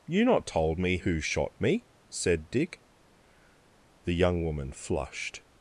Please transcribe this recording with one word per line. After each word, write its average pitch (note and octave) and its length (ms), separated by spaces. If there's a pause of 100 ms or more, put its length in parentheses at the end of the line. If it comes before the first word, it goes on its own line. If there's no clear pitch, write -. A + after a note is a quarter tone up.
"You G3 180
not B3 220
told D#2+ 320
me F2+ 200
who E2 260
shot - 380
me," D3+ 260 (240)
said E2+ 420
Dick. D3 320 (1200)
The F2+ 80
young F2 300
woman C#2+ 300
flushed. - 680 (180)